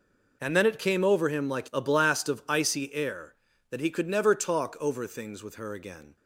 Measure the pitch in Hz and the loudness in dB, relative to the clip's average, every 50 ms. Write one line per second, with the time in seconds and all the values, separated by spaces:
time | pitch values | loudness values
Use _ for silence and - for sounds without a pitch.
0 | _ _ _ _ _ _ _ _ 131 139 160 180 202 226 214 - - 190 190 185 | _ _ _ _ _ _ _ _ -4 2 4 4 4 4 2 2 0 0 2 4
1 | 185 196 202 170 165 147 151 147 143 139 131 127 113 - - 135 123 139 143 151 | 4 4 4 4 4 0 0 0 -2 -2 -2 -4 -4 -4 -4 -4 0 2 4 6
2 | 156 156 147 - - - 139 113 _ - 147 156 151 - - 147 139 135 - 147 | 6 4 4 2 0 -2 -4 -4 _ -2 0 0 2 0 -2 -2 -6 -6 -6 -4
3 | 151 127 98 87 80 76 _ _ _ _ _ _ _ _ - 123 147 165 160 - | -4 -4 -6 -8 -12 -16 _ _ _ _ _ _ _ _ -8 -4 -4 -2 -2 -2
4 | 170 170 196 208 208 214 202 202 - - 170 156 131 117 - - 151 147 131 123 | -4 0 0 2 4 4 4 4 2 0 0 0 0 -2 -6 -4 -4 -4 -2 -2
5 | 120 104 - 123 110 107 104 92 104 104 - - 110 107 104 98 87 98 90 80 | -8 -8 -8 -10 -10 -10 -10 -12 -12 -14 -12 -10 -10 -10 -10 -10 -12 -14 -14 -14
6 | 73 73 71 _ _ | -18 -20 -20 _ _